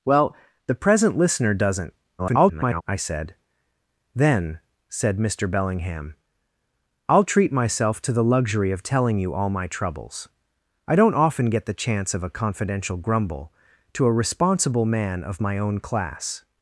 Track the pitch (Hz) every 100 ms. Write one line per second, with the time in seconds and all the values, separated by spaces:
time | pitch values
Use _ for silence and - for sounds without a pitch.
0 | - 143 147 - _ _ - 127 196 214
1 | 208 143 175 - 113 98 101 95 85 _
2 | _ - 92 120 185 80 120 85 - 98
3 | - 78 80 - _ _ _ _ _ _
4 | _ 113 151 117 82 80 _ _ _ -
5 | 113 98 110 - 98 98 95 92 90 80
6 | 76 - _ _ _ _ _ _ _ _
7 | - 170 196 202 196 135 117 - 110 107
8 | - 120 117 127 120 107 95 95 - 135
9 | 123 104 92 78 98 98 90 - 92 71
10 | 55 - - _ _ _ _ _ - 165
11 | 220 143 156 - 120 107 - 101 - 104
12 | 98 95 87 - 110 95 98 98 - 92
13 | 95 113 98 71 76 _ _ _ _ -
14 | 123 117 113 - 180 190 147 120 113 113
15 | 101 90 71 92 101 98 104 101 - 113
16 | 85 - - - _ _